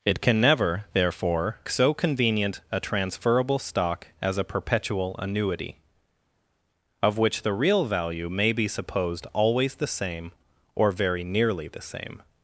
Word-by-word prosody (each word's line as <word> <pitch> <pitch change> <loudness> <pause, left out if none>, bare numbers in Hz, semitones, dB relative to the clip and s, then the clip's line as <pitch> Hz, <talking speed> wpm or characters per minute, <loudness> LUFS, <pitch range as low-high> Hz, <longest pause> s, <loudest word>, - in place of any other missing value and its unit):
It 100 -3 +2
can 115 -3 +4
never, 105 - +4
therefore, 90 +2 0
so 135 +4 +3
convenient 115 - +1
a - - 0
transferable 120 +8 0
stock 85 -9 -3
as 95 +1 -1
a 100 - +1
perpetual 95 -2 -2
annuity, 100 -1 -3 1.3
of 105 0 +3
which 110 -1 +2
the 105 - 0
real 180 - +3
value 85 -5 -3
may 100 +5 +2
be 110 -2 0
supposed 85 -3 -4
always 120 +5 +2
the 150 - -3
same, 85 -3 -5 0.4
or 105 -2 +3
very 90 -2 -1
nearly 105 0 0
the - - -14
same. - - -11
100 Hz, 140 wpm, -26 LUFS, 90-115 Hz, 1.3 s, can